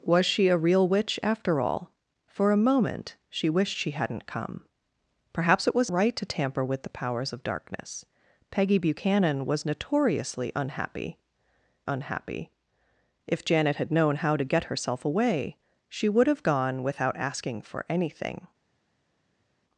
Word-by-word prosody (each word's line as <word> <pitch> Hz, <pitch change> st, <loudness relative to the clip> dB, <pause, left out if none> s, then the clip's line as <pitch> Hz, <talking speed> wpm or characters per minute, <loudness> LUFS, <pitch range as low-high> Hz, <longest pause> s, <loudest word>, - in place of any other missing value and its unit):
Was 175 Hz, +2 st, +5 dB
she 185 Hz, +2 st, +4 dB
a 180 Hz, -1 st, +5 dB
real 180 Hz, +3 st, +5 dB
witch 200 Hz, +3 st, +1 dB
after 210 Hz, -9 st, +1 dB
all? 165 Hz, +7 st, -2 dB, 0.3 s
For 205 Hz, +1 st, +2 dB
a 205 Hz, -, +4 dB
moment 250 Hz, +1 st, +2 dB
she 160 Hz, -, 0 dB
wished 190 Hz, +4 st, +1 dB
she 160 Hz, -, -2 dB
hadn't 145 Hz, 0 st, -4 dB
come. -, -, -8 dB, 0.7 s
Perhaps 170 Hz, +3 st, +3 dB
it -, -, +3 dB
was 245 Hz, -4 st, +2 dB
right 205 Hz, +7 st, +2 dB
to 205 Hz, -, -4 dB
tamper 135 Hz, -5 st, -2 dB
with 135 Hz, +1 st, -3 dB
the -, -, -10 dB
powers 125 Hz, +1 st, -4 dB
of 120 Hz, +2 st, -10 dB
darkness. -, -, -7 dB, 0.5 s
Peggy 195 Hz, 0 st, +3 dB
Buchanan 165 Hz, -4 st, +1 dB
was 150 Hz, +1 st, -1 dB
notoriously 160 Hz, -, -1 dB
unhappy 140 Hz, 0 st, -5 dB, 0.7 s
unhappy. -, -, -6 dB, 0.8 s
If 170 Hz, -, -2 dB
Janet 155 Hz, -3 st, +3 dB
had -, -, -4 dB
known 155 Hz, -2 st, +4 dB
how 150 Hz, -1 st, +1 dB
to 140 Hz, -, 0 dB
get 165 Hz, +5 st, +1 dB
herself 125 Hz, +3 st, -4 dB
away, 220 Hz, +11 st, 0 dB, 0.3 s
she 215 Hz, -3 st, -1 dB
would 240 Hz, +4 st, +6 dB
have 295 Hz, -1 st, +2 dB
gone 130 Hz, -4 st, +1 dB
without 130 Hz, -1 st, -1 dB
asking 130 Hz, -4 st, -4 dB
for -, -, -9 dB
anything. 165 Hz, -2 st, -4 dB
165 Hz, 150 wpm, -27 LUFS, 140-200 Hz, 0.8 s, would